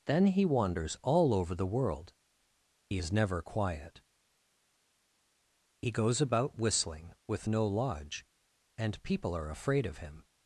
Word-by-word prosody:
Then 175 +9 +5
he 195 0 +4
wanders 95 - +1
all 165 -6 +5
over 95 -1 0
the 95 +1 -3
world. 115 -8 -2 0.8
He 100 - -2
is 90 -3 -4
never 100 -5 +1
quiet. 90 -5 -5 1.8
He 120 - -1
goes 115 +5 +2
about 130 0 +1
whistling, 85 -6 0
with 110 0 -4
no 110 0 +2
lodge, 100 - -3 0.5
and 110 -2 -4
people 190 - -2
are 75 -2 -6
afraid 140 - 0
of - - -8
him. 75 +1 -15
105 Hz, 140 wpm, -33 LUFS, 85-125 Hz, 1.8 s, Then